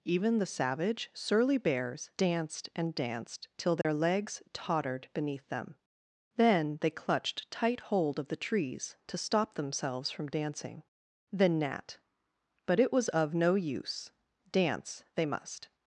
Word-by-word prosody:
Even 200 +7 +3
the 200 - +2
savage, 180 - -1
surly 245 +7 +4
bears 125 - -1
danced 170 -4 0
and 165 -2 -2
danced 115 -1 -5
till 175 -2 +2
their 155 -2 +1
legs 175 +7 +1
tottered 135 -7 -2
beneath 145 -3 -4
them. - - -6 0.6
Then 175 -11 +5
they 160 - +4
clutched 155 - -2
tight 235 +1 +1
hold 165 -9 +1
of 145 - -5
the 160 - -3
trees 195 - -2
to 180 - -6
stop 215 +4 +1
themselves 140 -2 -2
from 150 - -6
dancing; 150 +1 -5 0.5
then 190 -5 +5
nat 145 -3 -4 0.7
but 180 +2 +3
it 250 - +6
was 255 -3 +4
of 160 -1 +2
no 170 +2 +5
use, 160 -10 -3 0.4
dance 180 -7 +1
they - - +2
must. - - -6
165 Hz, 145 wpm, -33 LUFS, 150-195 Hz, 0.7 s, it